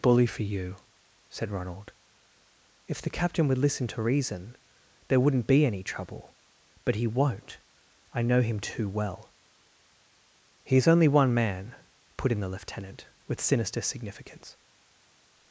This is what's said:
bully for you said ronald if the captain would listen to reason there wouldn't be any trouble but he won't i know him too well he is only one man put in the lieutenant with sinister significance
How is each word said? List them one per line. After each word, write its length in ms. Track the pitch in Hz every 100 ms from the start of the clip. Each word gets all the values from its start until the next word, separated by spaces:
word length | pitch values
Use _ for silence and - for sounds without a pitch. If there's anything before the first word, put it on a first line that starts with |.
bully 240 | 131 123
for 180 | 120 -
you 340 | 101 98 92 95 _ _ _ _ _
said 220 | - 101
ronald 420 | 98 90 87 104 _ _ _ _ _ _ _ _ _ -
if 140 | 160
the 80 | -
captain 380 | - 175 - 147
would 100 | 131
listen 300 | 139 - 123
to 140 | -
reason 560 | 113 143 131 90 98 - _ _ _ _ _
there 120 | 131
wouldn't 280 | 135 131 113
be 180 | 139
any 180 | 139 98
trouble 520 | 92 - 95 - - _ _ _ _ _
but 100 | -
he 120 | 107 117
won't 520 | 117 143 101 - - _ _ _ _ _
i 80 | 127
know 200 | 120 123
him 180 | 117 107
too 300 | - - 104
well 420 | 101 104 - - _ _ _ _ _ _ _ _ _ _ _ _ _
he 120 | -
is 120 | 131 143
only 200 | 170 156
one 260 | 143 131
man 420 | 120 113 95 104 - _ _ _ -
put 140 | 123
in 80 | 107
the 100 | 98
lieutenant 580 | 95 - - 95 - - _ -
with 140 | -
sinister 420 | - 123 107 120
significance 760 | - 120 123 - - - - - _ _ _ _ _ _ _ _ _